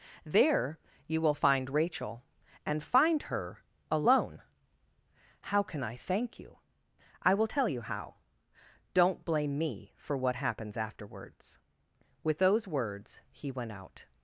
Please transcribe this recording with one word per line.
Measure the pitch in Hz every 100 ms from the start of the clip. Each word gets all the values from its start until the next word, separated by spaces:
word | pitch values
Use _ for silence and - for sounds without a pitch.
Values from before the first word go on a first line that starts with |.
| - -
There, | 156 190 294 131 131 160 _ _ -
you | 160
will | 160
find | 143 147 135 131
Rachel, | 143 170 - 110 120 _ _ _ -
and | - 151
find | - 254 320 320
her, | - 117 90 101 _ _ _
alone." | 156 151 254 107 78 - _ _ _ _ _ _ _ _ _ -
"How | 202
can | 202 147
I | 113
thank | 120 - 190 240 -
you!" | 65 - _ _ _ _ - -
"I | 180
will | 196 220
tell | 285 233
you | 127
how. | 104 104 82 _ _ _ _ _ - _ _
Don't | - 180 175
blame | - 156 147 143
me | 160 101 95
for | _ - 139
what | 127
happens | 120 135 113 107 113
afterwards." | 110 - 104 98 95 _ - - _ _ _ _ _ _
With | 160 151
those | 190 214 208
words, | 151 113 101 - - _
he | - 143
went | 127 117
out. | 98 92 - - _